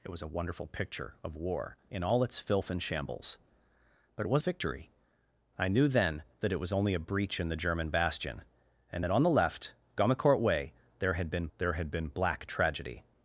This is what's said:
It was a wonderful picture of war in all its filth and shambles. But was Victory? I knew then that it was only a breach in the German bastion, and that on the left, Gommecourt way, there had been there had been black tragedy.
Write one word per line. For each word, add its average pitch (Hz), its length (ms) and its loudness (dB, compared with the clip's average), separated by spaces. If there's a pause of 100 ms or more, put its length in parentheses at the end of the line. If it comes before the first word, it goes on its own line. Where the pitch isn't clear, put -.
It - 80 -8
was 85 100 -6
a 82 60 -6
wonderful 85 400 -4
picture - 560 -6
of 78 120 -8
war 82 420 -4 (120)
in 90 140 -4
all 117 200 2
its - 160 -2
filth 98 300 0
and 90 120 -2
shambles. - 560 -4 (800)
But 107 120 -2
was 135 160 2
Victory? - 480 -4 (680)
I 95 100 2
knew 123 200 4
then 90 360 2 (160)
that 95 120 0
it 85 80 0
was 90 120 -2
only 98 220 2
a 85 60 0
breach 98 400 -2
in 85 80 0
the 82 80 -2
German 82 340 -2
bastion, 80 520 0 (500)
and 87 140 -2
that 87 80 0
on 113 120 4
the 175 60 4
left, 98 440 2 (220)
Gommecourt 123 460 4
way, 78 320 2 (260)
there 92 140 2
had 85 160 -2
been 85 180 -2 (100)
there 87 140 0
had 80 160 -2
been 80 200 -4
black 87 380 -2
tragedy. 73 600 -2 (180)